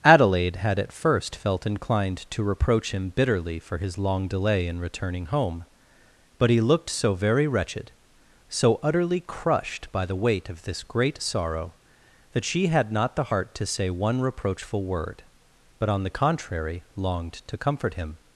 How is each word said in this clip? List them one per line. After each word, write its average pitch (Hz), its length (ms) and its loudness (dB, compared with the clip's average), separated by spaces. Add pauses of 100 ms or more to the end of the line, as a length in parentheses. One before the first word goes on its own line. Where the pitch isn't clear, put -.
Adelaide 95 520 8
had 98 240 0
at - 120 -4
first - 440 0
felt 95 320 -2
inclined 101 640 -2
to 110 120 -4
reproach 110 500 2
him 95 220 -4
bitterly 87 460 0
for - 160 -6
his 90 220 -4
long 95 300 0
delay 95 380 2
in 87 140 -4
returning 87 460 -4
home, 85 400 -2 (720)
but 120 120 4
he 117 120 4
looked 143 260 2
so - 260 0
very 110 320 2
wretched, - 460 -4 (560)
so - 340 2
utterly 175 380 2
crushed - 720 -2
by 92 140 -2
the 95 100 -4
weight 101 320 0
of 85 140 -12
this - 220 -8
great 127 380 -2
sorrow, 82 520 -4 (580)
that 113 140 -2
she 180 220 0
had 127 260 2
not 110 240 0
the 135 160 -2
heart 95 240 -2
to 104 100 -4
say 95 240 -2
one 107 320 0
reproachful 104 600 -4
word, 92 400 -6 (560)
but 107 100 0
on 98 140 0
the 95 80 -2
contrary 87 720 -4 (120)
longed 87 520 -4
to - 100 -10
comfort 139 380 -2
him. 78 220 -8 (180)